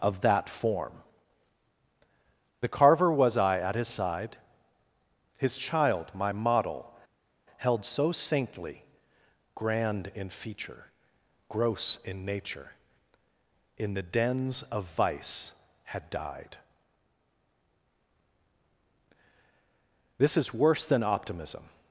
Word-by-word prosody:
Of 100 -1 0
that - - +4
form - - -2 1.7
The - - 0
carver 165 +5 +7
was 130 -6 +4
I 95 -2 +4
at 95 +3 -2
his 120 -1 -1
side; 100 -1 -3 1.0
His 130 -1 0
child 130 - +1
my 100 +1 -1
model, 115 +4 0 0.6
held 120 -4 +1
so 140 +6 +1
saintly, 145 -7 -3 0.7
Grand 110 -3 -2
in 95 -2 -8
feature. 110 +3 -10 0.6
Gross 115 0 +1
in 95 0 -9
nature, 100 -8 -7 1.0
In 105 -2 -4
the 95 - -3
dens 125 +7 -1
of 105 -4 -5
vice - - +1 0.3
had - - -10
died. - - -8 3.6
This 145 +5 +5
is 155 -6 +1
worse 160 +1 +4
than 135 -6 +3
optimism. 90 -8 -4
110 Hz, 95 wpm, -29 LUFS, 100-130 Hz, 3.6 s, carver